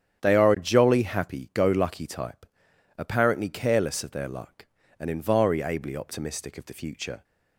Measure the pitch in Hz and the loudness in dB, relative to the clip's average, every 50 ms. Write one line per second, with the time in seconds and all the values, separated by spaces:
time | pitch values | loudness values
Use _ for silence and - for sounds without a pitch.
0 | _ _ _ _ - 101 101 107 107 107 104 92 85 - 107 123 123 123 123 123 | _ _ _ _ 2 4 6 6 6 6 4 2 0 2 4 6 6 6 4 2
1 | 113 95 - 101 87 - - 67 64 _ _ - 92 95 95 95 92 87 - - | 0 -2 -2 -4 -4 -4 -8 -12 -12 _ _ 2 2 4 4 2 0 0 -2 -10
2 | 80 - - - 64 60 - _ - _ _ _ _ _ _ _ _ _ _ - | -12 -12 -8 -8 -8 -10 -10 _ -20 _ _ _ _ _ _ _ _ _ _ -12
3 | 85 - 110 117 117 117 107 - 104 95 - - - 120 117 113 92 76 - - | -10 -4 0 2 2 2 2 0 -4 -8 -8 -4 0 2 2 2 0 -2 -4 -6
4 | - 69 - 73 69 65 65 64 55 _ _ - - _ _ _ _ _ _ _ | -10 -8 -8 -8 -8 -6 -8 -10 -12 _ _ -20 -20 _ _ _ _ _ _ _
5 | - 82 82 80 80 110 110 110 110 98 85 78 71 78 85 80 76 73 67 73 | -6 -6 -6 -4 0 2 4 4 4 2 2 0 -2 -4 -4 -4 -6 -8 -8 -8
6 | - - - - 76 76 - - - 69 - - - - - - 87 80 69 - | -10 -10 -10 -8 -8 -8 -8 -10 -12 -12 -14 -14 -16 -16 -14 -12 -12 -12 -10 -10
7 | - - 58 55 _ _ _ _ _ _ _ | -10 -10 -10 -12 _ _ _ _ _ _ _